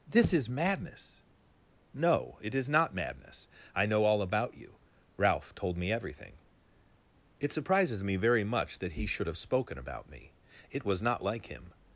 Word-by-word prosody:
'This 230 -3 +7
is 140 -9 +3
madness.' 170 +10 -2 0.7
'No, - - +1
it 110 +5 -5
is 135 0 +1
not 155 -6 +4
madness. 90 -3 -6 0.3
I 100 - +4
know 105 0 +3
all 105 -1 +4
about 95 -2 -1
you, - - -19 0.4
Ralph - - +2
told 90 -1 -4
me 90 +3 -1
everything.' 115 +1 -6 1.0
'It 145 +1 -2
surprises 160 - +2
me 100 -1 0
very 115 +3 +4
much 110 +4 -2
that 90 -1 -5
he 105 - -4
should 100 - -1
have 85 0 -3
spoken 130 +8 0
about - - -10
me. - - -19 0.3
It 135 -2 -6
was 100 -2 +1
not 120 +1 0
like 110 -6 -3
him. - - -14
110 Hz, 170 wpm, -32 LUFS, 100-140 Hz, 1.0 s, This